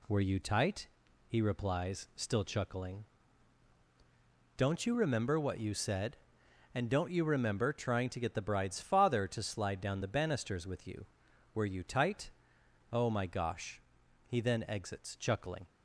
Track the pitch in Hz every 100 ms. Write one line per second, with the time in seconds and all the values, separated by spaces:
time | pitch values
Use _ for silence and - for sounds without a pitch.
0 | - 104 95 95 - 104 160 - - _
1 | _ _ - 117 107 98 98 90 92 98
2 | - - - 110 95 107 92 95 92 98
3 | 110 _ _ _ _ _ _ _ _ _
4 | - _ _ _ _ - 131 170 233 240
5 | 190 113 120 156 139 110 107 101 - 95
6 | 110 - - - - - - 127 117 135
7 | 175 175 156 143 117 101 123 - - 120
8 | 123 127 117 - 101 101 95 - - 196
9 | 196 120 95 - 98 - 101 98 101 98
10 | 95 131 160 135 - 92 92 90 - -
11 | - _ - - _ 110 107 95 87 127
12 | 160 214 - - _ _ _ _ _ 117
13 | 120 107 92 95 85 85 - - _ _
14 | _ _ _ 120 117 117 - 104 90 -
15 | - - - 107 92 87 85 _